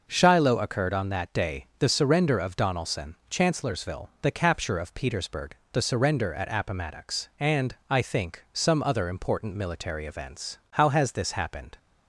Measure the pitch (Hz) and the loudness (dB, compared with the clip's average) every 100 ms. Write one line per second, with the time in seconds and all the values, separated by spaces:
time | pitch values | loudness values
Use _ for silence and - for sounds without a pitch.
0 | _ - 180 175 139 117 104 - 92 95 | _ 6 8 8 6 4 0 0 0 0
1 | 98 95 87 - 85 69 - _ 143 - | -2 -4 -2 -2 -2 -4 -12 _ 0 2
2 | 135 165 165 113 92 92 101 87 80 - | 4 4 4 2 -2 0 -2 0 -6 -8
3 | 73 - _ - 180 165 127 95 - - | -8 -14 _ 0 2 2 -4 -4 -6 -8
4 | - _ 147 - 175 156 - 90 87 - | -10 _ -2 2 2 2 -2 -2 -4 -4
5 | 127 101 - 78 69 - _ 127 - 123 | -2 -2 -4 -8 -10 -16 _ -2 0 2
6 | 139 147 101 73 101 110 - 95 80 - | 2 2 -2 -4 -4 -4 -2 -4 -6 -10
7 | - - - _ 143 151 127 - _ 135 | -8 -8 -8 _ 0 0 0 -6 _ 0
8 | - 135 87 - _ - - 156 139 117 | 0 -2 -4 -10 _ -2 2 2 2 0
9 | 87 92 - 110 110 95 92 82 - 78 | -2 -4 -2 -2 -2 -6 -6 -6 -6 -6
10 | 76 - - - - - _ - 151 147 | -8 -10 -12 -12 -12 -12 _ 2 4 4
11 | 135 - 92 - 82 69 65 - _ _ | 0 -2 -4 -4 -6 -8 -14 -20 _ _